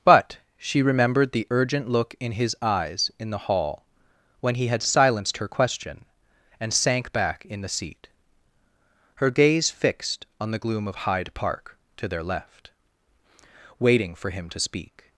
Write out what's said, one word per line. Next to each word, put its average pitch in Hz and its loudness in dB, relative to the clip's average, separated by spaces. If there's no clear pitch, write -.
But - 6
she - -2
remembered 131 2
the 113 -4
urgent 127 0
look 117 0
in 120 -6
his 113 -2
eyes 95 -2
in 113 -8
the 104 -6
hall 87 -2
when 123 -2
he 123 0
had 117 0
silenced 127 2
her 104 -8
question - -4
and 113 -6
sank 127 0
back 92 -4
in 101 -10
the 95 -8
seat, - -10
her 135 2
gaze 151 4
fixed - -2
on 110 -4
the 110 -4
gloom 107 -2
of 95 -8
Hyde 92 -4
Park - -6
to - -6
their 87 -6
left, - -8
waiting 113 4
for - -6
him 87 -8
to - -10
speak. - -8